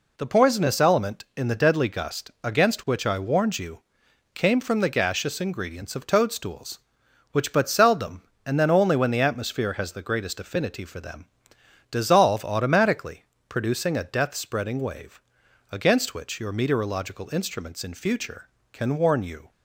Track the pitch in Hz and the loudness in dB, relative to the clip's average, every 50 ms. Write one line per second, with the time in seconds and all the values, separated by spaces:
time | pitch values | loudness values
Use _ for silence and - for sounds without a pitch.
0 | _ _ _ - 143 131 - 214 254 269 233 214 175 135 - - 147 170 185 143 | _ _ _ -10 -8 2 6 6 6 6 6 4 2 2 4 4 6 6 6 4
1 | 98 98 110 _ - _ _ - 131 117 117 107 151 156 160 160 135 107 - - | 2 -2 -6 _ -18 _ _ -2 -2 -2 2 4 4 4 4 4 0 0 -2 -4
2 | - 76 - - - - _ _ - 120 110 143 175 226 220 - - - 123 113 | -6 -6 -8 -12 -14 -14 _ _ -6 -2 2 2 2 2 2 -2 -2 -2 -2 0
3 | - 117 98 95 98 107 139 180 220 226 - - 92 85 80 - _ _ _ _ | 0 -2 -2 -2 -2 0 0 2 2 0 -4 -4 -8 -10 -12 -16 _ _ _ _
4 | _ _ _ _ _ _ _ - - 190 240 254 - - 233 214 202 151 - 123 | _ _ _ _ _ _ _ 0 2 2 2 2 0 0 0 0 0 0 2 0
5 | 95 90 95 - - 143 - - 180 196 170 123 90 87 82 87 98 - - 131 | 0 2 0 -2 -4 -4 -6 -4 -6 -6 -4 -6 -8 -8 -8 -12 -12 -10 -10 -12
6 | - - - 208 233 220 - - - 98 80 - - - - _ _ _ _ _ | -2 2 2 2 2 2 -2 -8 -8 -8 -10 -10 -14 -16 -16 _ _ _ _ _
7 | _ _ _ _ _ _ _ 147 135 - - 147 131 - - - 214 233 233 156 | _ _ _ _ _ _ _ -2 -2 2 0 0 0 2 4 4 6 6 6 2
8 | 104 80 87 90 _ _ _ _ _ - 135 151 156 156 165 185 202 190 160 127 | -4 -8 -10 -16 _ _ _ _ _ -2 0 2 4 4 4 4 4 4 4 2
9 | 127 120 120 120 131 147 120 123 110 - - - 117 101 95 - 98 87 - 101 | 2 2 2 2 2 0 0 -2 -8 -6 -4 -2 -2 -2 -2 -4 -6 -6 -8 -12
10 | 90 - 113 113 98 90 - - 95 - - 135 131 101 - - 92 - - 92 | -6 -4 -4 -4 -4 -8 -10 -10 -12 -6 -4 -4 -4 -4 -8 -12 -14 -12 -14 -14
11 | 82 85 80 80 87 _ _ _ _ _ _ _ _ _ _ _ _ _ - 120 | -14 -12 -14 -16 -18 _ _ _ _ _ _ _ _ _ _ _ _ _ -4 -4
12 | 113 - 175 196 190 110 104 107 - 107 104 107 120 127 156 190 220 214 170 - | 4 6 6 8 8 6 4 0 -4 -2 -2 0 2 2 4 4 4 2 0 -2
13 | - 80 78 - _ _ _ _ _ _ - 123 110 113 123 - - 180 160 120 | -6 -14 -14 -14 _ _ _ _ _ _ -6 -4 -2 -2 -2 -2 -2 -2 -2 -2
14 | 87 - - 120 143 143 - - - _ - 107 101 107 120 135 135 107 80 80 | -4 -4 -2 -2 -2 -2 -4 -12 -10 _ -4 -4 -4 -4 -4 -4 -6 -6 -8 -10
15 | 85 - - - _ _ _ _ _ _ _ _ _ _ - 101 - 165 233 254 | -16 -20 -20 -20 _ _ _ _ _ _ _ _ _ _ -12 0 2 2 2 2
16 | - - - 85 80 - - - 113 104 101 107 123 139 143 113 107 101 101 95 | 0 -4 -10 -12 -10 -10 -10 -8 -6 -6 -2 -2 0 0 0 0 0 -2 -4 -4
17 | 95 - 101 - 98 - - 175 185 - - 98 85 82 82 - - 90 85 - | -6 -8 -10 -12 -10 -6 -6 -4 -4 -6 -8 -10 -10 -10 -12 -10 -10 -12 -12 -6
18 | - 190 240 233 - - - - - _ _ _ _ _ _ - 117 120 143 151 | -4 -2 -2 -2 -6 -10 -12 -18 -20 _ _ _ _ _ _ -4 -2 -2 0 2
19 | 170 165 151 127 95 85 80 78 78 _ _ _ | 4 4 4 2 0 -6 -10 -14 -16 _ _ _